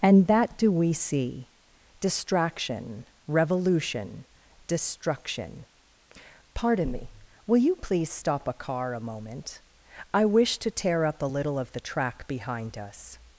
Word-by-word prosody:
And 195 -1 +9
that 220 +2 +4
do 220 -1 +5
we 170 -2 +3
see? 130 -4 0 0.5
Distraction, 145 - -1 0.2
revolution, 165 +2 0 0.4
destruction - - -2 0.9
pardon 230 - +1
me, 125 -1 -11 0.4
will 235 +3 +6
you 300 +10 +4
please 175 - -2
stop 140 -1 -2
a 125 - -1
car 125 0 -5
a 120 - -6
moment? 110 -1 -11 0.5
I 205 +2 +5
wish 225 +3 +5
to 225 - -2
tear 170 -6 +1
up 155 0 -3
a 140 - 0
little 140 0 -2
of 125 - -6
the 120 - -7
track 125 0 -4
behind 120 -4 -7
us." 65 -12 -12
150 Hz, 135 wpm, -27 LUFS, 125-185 Hz, 0.9 s, And